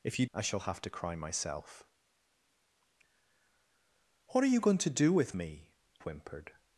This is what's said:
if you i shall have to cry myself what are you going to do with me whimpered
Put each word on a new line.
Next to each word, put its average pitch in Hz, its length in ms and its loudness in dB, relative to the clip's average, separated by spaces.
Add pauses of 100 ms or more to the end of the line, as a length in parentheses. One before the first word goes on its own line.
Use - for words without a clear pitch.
if - 140 -4
you 127 140 2
i - 80 -4
shall 101 200 -2
have 95 220 -6
to - 140 -10
cry 85 180 -6
myself 78 720 -8 (2500)
what 254 140 2
are 269 120 6
you 233 80 4
going 202 160 6
to 175 120 0
do 147 220 4
with 151 240 2
me 78 400 -8 (220)
whimpered - 580 -12 (240)